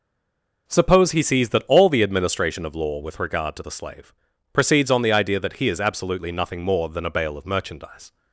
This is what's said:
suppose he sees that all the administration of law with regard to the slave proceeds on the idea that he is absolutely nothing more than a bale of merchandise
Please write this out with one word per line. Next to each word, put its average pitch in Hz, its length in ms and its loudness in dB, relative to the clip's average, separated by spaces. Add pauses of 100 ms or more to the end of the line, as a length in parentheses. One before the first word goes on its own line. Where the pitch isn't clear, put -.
(680)
suppose 180 440 4
he 156 100 0
sees 127 280 0
that 110 180 0
all 180 200 8
the 127 140 4
administration 90 640 -2
of 78 100 -8
law 76 240 -4
with 78 220 -10
regard 80 360 -4
to 82 60 -12
the 78 100 -12
slave 71 420 -14 (420)
proceeds 143 360 2
on 123 120 4
the 110 100 2
idea 101 280 2
that 92 140 -6
he 131 140 -2
is 87 120 -2
absolutely 92 500 -4
nothing 87 320 -6
more 87 260 0
than 82 160 -6
a 85 60 -4
bale 80 260 -4
of 73 80 -14
merchandise - 680 -8 (200)